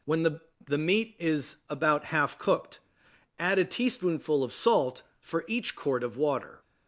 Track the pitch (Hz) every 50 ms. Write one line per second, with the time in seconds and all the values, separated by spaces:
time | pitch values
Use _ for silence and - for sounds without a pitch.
0 | _ 139 156 165 165 165 147 156 - _ _ _ - - 143 147 156 170 196 220
1 | 226 220 - _ 175 160 156 147 135 - - _ _ - 151 135 156 156 151 147
2 | - - 160 156 143 135 - - - 202 170 - - - - - _ _ _ _
3 | _ _ _ _ _ _ _ - 170 180 196 190 180 190 - - 247 254 - -
4 | 180 180 165 143 - - 151 143 131 117 - - - 233 226 175 135 127 127 -
5 | - _ _ _ _ - 165 - - - 220 247 - - - - - 143 131 123
6 | 123 123 107 123 151 147 139 120 - - - - _ _ _ _ _